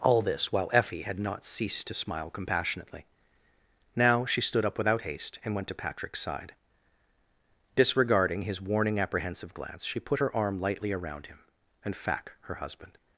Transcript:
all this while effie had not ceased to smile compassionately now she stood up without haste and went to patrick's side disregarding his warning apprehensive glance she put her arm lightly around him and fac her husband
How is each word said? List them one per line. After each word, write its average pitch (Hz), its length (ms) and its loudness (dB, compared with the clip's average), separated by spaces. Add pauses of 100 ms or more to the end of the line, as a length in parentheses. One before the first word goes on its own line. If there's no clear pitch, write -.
all 120 200 6
this 95 300 -2
while 95 220 0
effie 98 300 2
had 98 160 -6
not 101 260 -4
ceased - 420 -2
to - 60 -8
smile 80 360 -4
compassionately 87 760 -4 (920)
now 123 300 6
she - 160 0
stood 110 240 2
up 104 120 0
without 110 240 2
haste - 420 -10
and 107 100 -4
went 98 140 -2
to 92 80 -6
patrick's - 460 -4
side - 320 -6 (1200)
disregarding 104 680 4
his 95 180 -4
warning 107 380 2
apprehensive 90 540 -2
glance 73 320 -10
she - 140 -4
put - 200 -2
her 139 160 0
arm 101 260 0
lightly 101 320 0
around 78 340 -6
him 73 120 -18 (460)
and 101 120 -4
fac - 360 -4 (100)
her - 120 -8
husband - 440 -12 (180)